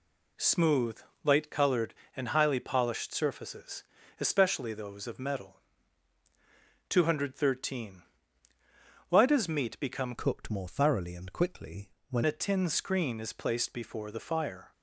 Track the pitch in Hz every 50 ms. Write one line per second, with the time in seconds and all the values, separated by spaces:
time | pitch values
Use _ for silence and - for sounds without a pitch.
0 | _ _ _ _ _ _ _ - - - - 175 170 160 151 135 120 117 110 -
1 | - - _ _ - 151 143 151 147 _ - - 143 139 131 120 113 - - -
2 | - _ _ - 131 113 113 156 151 151 139 127 - - - 131 123 120 110 -
3 | - - - - 156 143 120 - 117 - - 104 - - - - - _ _ _
4 | - - _ _ 147 - - - 190 180 - - 127 113 107 104 104 101 101 104
5 | 104 120 110 - 131 139 143 127 - 95 - _ _ _ _ _ _ _ _ _
6 | _ _ _ _ _ _ _ _ _ _ _ _ _ _ _ _ _ _ - 185
7 | 160 160 160 143 143 135 - - 151 139 131 127 - - 143 123 113 101 92 90
8 | - _ _ _ _ _ _ _ _ _ _ _ _ _ _ - - - - -
9 | _ _ 170 190 240 240 294 269 196 160 160 151 127 110 - _ 151 123 - -
10 | 131 123 123 - - 139 123 - - - 110 98 92 85 - - 143 151 135 101
11 | 87 87 87 87 90 95 - - 180 180 - - - 80 87 98 104 _ _ _
12 | _ _ 120 120 139 151 151 _ - - 196 190 185 165 - - - - 190 190
13 | 170 135 113 110 110 - - - - 131 117 120 - - - 123 113 - - 113
14 | 107 107 104 113 - - 165 160 156 120 95 92 95 - _ _